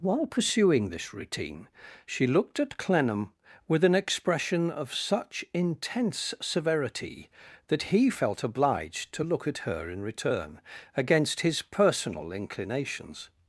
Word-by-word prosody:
While 195 - +1
pursuing 205 - +4
this 85 -2 -8
routine, - - -8 0.4
she 130 - +1
looked 160 - +2
at 290 -2 -1
Clennam 120 - +1 0.3
with 160 +1 +2
an 185 -1 +8
expression 175 -3 +1
of 150 -4 -7
such 200 - -1
intense 175 +7 -1
severity 160 - -2 0.4
that 155 +4 -1
he 250 +7 +7
felt 230 - -1
obliged 130 - 0
to - - -2
look - - -2
at - - -4
her 85 - -4
in 90 +2 -8
return, 110 +2 -4 0.3
against 145 +3 +3
his 165 -2 +2
personal 90 - +1
inclinations. 100 +7 -6
160 Hz, 130 wpm, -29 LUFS, 115-190 Hz, 0.4 s, an